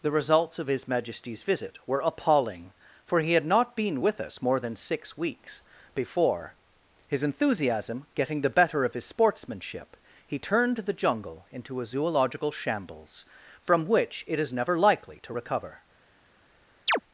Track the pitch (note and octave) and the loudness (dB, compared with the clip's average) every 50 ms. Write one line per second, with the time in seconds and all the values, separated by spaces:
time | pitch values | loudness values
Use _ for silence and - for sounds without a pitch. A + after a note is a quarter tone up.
0 | - D3+ D3 D#3 C3+ B2+ D#3 D#3+ E3+ E3 - - D#3 C3+ C#3 B2+ - - B2+ B2 | -2 0 0 0 4 6 4 4 4 2 -6 -6 -2 -2 -2 -2 0 0 -2 -2
1 | A2+ A#2 A2 - - B2 A2+ G#2 - - F#3+ - G#2 - - - _ - C3 C#3 | -2 -2 -6 -6 -6 -6 -8 -6 -2 0 0 0 0 -6 -10 -12 _ -4 -2 0
2 | C3+ E3 - - - F3 D3+ D3 B2+ A2 F#2 F2 F2 F#2+ _ _ - - - - | 0 -2 -4 0 2 4 4 4 4 0 -6 -10 -16 -18 _ _ -20 -20 -20 -20
3 | _ - F3+ E3+ D#3 E3 E3+ E3 C#3+ D#3 F#3 A3+ B3 - _ - G#3+ G#3 D#3+ B2+ | _ 0 0 0 2 4 4 4 4 4 4 4 4 2 _ -2 -2 -2 0 2
4 | C#3 G#3 G#3+ - F#2 D2+ - - B2 B2 C3 C3 A#2+ A#2 A2+ - - - E3+ - | 0 0 0 0 -8 -8 -6 -2 0 2 2 2 0 -2 -4 -4 -2 -2 -4 -2
5 | - - - - E3 E3 A2+ _ - - - - _ _ - - - - _ C#3 | -4 -6 -4 -2 -4 -6 -6 _ -10 -10 -10 -10 _ _ -20 -20 -20 -8 _ -4
6 | B2 - - F3 E3 C3 G2 E2+ D#2+ D2+ - _ _ _ _ _ _ _ _ _ | -4 -2 2 2 4 4 2 0 -6 -12 -16 _ _ _ _ _ _ _ _ _
7 | - _ D3 C3 C#3+ D3 C3+ - - C#4+ B3 E3 D3+ B2 A#2 G#2+ G#2 - A2+ C3 | -6 _ -2 0 0 -2 0 2 2 2 2 2 2 0 0 0 -2 -4 -6 -8
8 | D3 _ _ - C3+ - D#3 D3 C3+ C3 A2+ F3 F3+ D#3+ - D3 C3 A#2 - B2 | -10 _ _ -2 -2 -2 -2 0 -2 2 4 4 4 4 4 0 0 0 -2 -2
9 | - - - - A3+ A3 G3+ - - - A2 F#2+ - - - D#3 - _ - _ | -6 -4 2 4 4 4 4 0 -10 -8 -10 -8 -8 -10 -10 -10 -12 _ -20 _
10 | _ - - - _ _ D3+ C3+ - - G3+ A#3 B3 B3 B3 A#3 F#3 G#3 F#3+ - | _ -20 -20 -20 _ _ -8 -6 -2 0 2 2 2 2 0 -2 -2 -4 -4 0
11 | G3 E3 B2 A2 G2+ E2+ D#2+ E2+ - _ - B2+ A2+ - C3 B2+ A#2+ A2 A#2+ C#3 | 0 0 0 0 -6 -12 -14 -14 -18 _ -14 -14 -10 -8 -6 -6 -4 -2 -2 -2
12 | D3+ E3+ E3 C#3+ C3 B2 - - - D3+ C#3+ - - C#3 A2 G#2 F#2 E2 - D#2 | -2 2 2 2 2 2 0 -4 -4 -4 -4 -4 -2 -2 -2 -4 -4 -10 -16 -18
13 | - - - - - _ - - - - - - _ - F3+ E3 D#3+ D#3+ A3+ F#3 | -16 -16 -16 -16 -16 _ -20 -20 -20 -20 -20 -12 _ 2 2 2 4 2 2 2
14 | A#2+ - - - - - E3 C#3+ D#3 B2 B2+ B2 B2 E3+ F3+ E3 F#3 G#3 F3+ - | 2 0 -4 -10 -4 -4 -2 -2 -2 -2 -2 -2 0 0 2 4 6 4 4 4
15 | - - D#2 - - - A#2+ A#2+ - - C#3+ A2 F2+ E2 - - _ _ _ _ | -2 -18 -20 -18 -14 -8 -8 -8 -6 -4 -4 -4 -4 -8 -16 -20 _ _ _ _
16 | _ _ _ _ _ _ _ _ _ _ _ _ _ _ _ _ _ - - - | _ _ _ _ _ _ _ _ _ _ _ _ _ _ _ _ _ -2 -2 -2
17 | _ _ | _ _